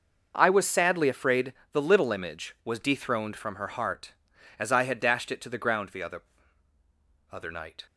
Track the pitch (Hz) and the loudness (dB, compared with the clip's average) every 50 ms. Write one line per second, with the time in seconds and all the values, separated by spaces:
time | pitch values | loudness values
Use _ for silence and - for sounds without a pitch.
0 | _ _ _ _ _ _ - - 156 180 190 202 185 - - 190 175 175 185 175 | _ _ _ _ _ _ 2 4 6 6 6 4 2 4 2 2 2 2 2 2
1 | 156 135 123 - - 135 123 127 127 131 - _ _ _ - 151 143 156 202 202 | 2 0 0 0 0 2 2 2 0 -4 -10 _ _ _ -4 -2 4 6 6 6
2 | 156 120 104 95 92 82 76 82 - - - _ _ 113 117 110 - 139 143 - | 6 2 -2 -4 -4 -8 -10 -12 -14 -16 -16 _ _ -6 -6 -2 0 -2 -2 0
3 | - - 123 110 107 107 104 - - 110 95 101 101 95 - 120 117 101 87 - | 0 -2 -2 -2 -2 -6 -8 -8 -8 -8 -6 -6 -8 -8 -4 -4 -4 -4 -4 -6
4 | - - _ _ _ _ _ _ - - - - 107 110 127 123 127 131 127 113 | -10 -20 _ _ _ _ _ _ -20 -20 -8 -6 0 2 2 2 2 0 -2 0
5 | 123 120 120 120 - - 131 - - 123 123 110 - 120 113 107 101 90 - 95 | 2 2 2 0 -2 -8 -8 -8 -8 -10 -10 -2 0 0 0 0 -4 -6 -8 -8
6 | 87 87 87 85 _ _ _ _ _ _ _ _ _ _ _ _ _ _ _ _ | -8 -8 -8 -12 _ _ _ _ _ _ _ _ _ _ _ _ _ _ _ _
7 | _ _ _ _ _ _ - 92 85 82 85 85 78 80 _ - - _ _ | _ _ _ _ _ _ -16 -12 -12 -10 -10 -10 -12 -14 _ -20 -20 _ _